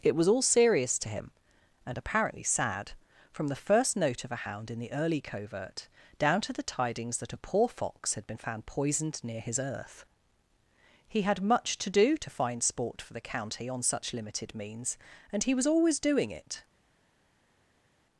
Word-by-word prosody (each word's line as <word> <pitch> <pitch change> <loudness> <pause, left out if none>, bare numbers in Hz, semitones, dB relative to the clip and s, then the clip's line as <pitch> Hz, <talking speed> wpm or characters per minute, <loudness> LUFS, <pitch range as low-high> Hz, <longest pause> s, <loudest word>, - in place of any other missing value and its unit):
It - - +5
was 165 +2 +4
all 225 +6 +6
serious 235 - +6
to 110 - -4
him, 105 - -8 0.5
and - - -7
apparently - - -1
sad, - - +1 0.4
from 150 - -4
the 140 - -3
first 225 - +4
note 140 - 0
of - - -12
a 120 - -5
hound 105 +3 -8
in 115 - -7
the 120 -1 -9
early 155 +1 0
covert, 105 -5 -9 0.3
down 150 +7 +4
to 265 - -4
the 295 - -6
tidings 120 - -2
that 120 - -10
a - - -8
poor 215 +6 +2
fox 245 - -3
had 110 - -10
been 110 +1 -10
found 115 -2 -7
poisoned 150 +1 -1
near 115 -1 -7
his 115 +2 -1
earth. 135 -1 -7 1.0
He 215 - 0
had 200 -1 +1
much 235 +5 +3
to 205 - -2
do 210 +11 +6
to - - -9
find 120 0 -2
sport 120 -3 0
for - - -17
the 115 - -9
county 115 0 -6
on 130 -1 -6
such 125 - +1
limited 110 -1 -7
means, 110 +3 -5 0.3
and 205 0 +1
he 265 +1 +2
was 260 +2 +2
always 325 -1 +5
doing 290 -1 +2
it. - - -10
135 Hz, 185 wpm, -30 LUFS, -, 1.0 s, all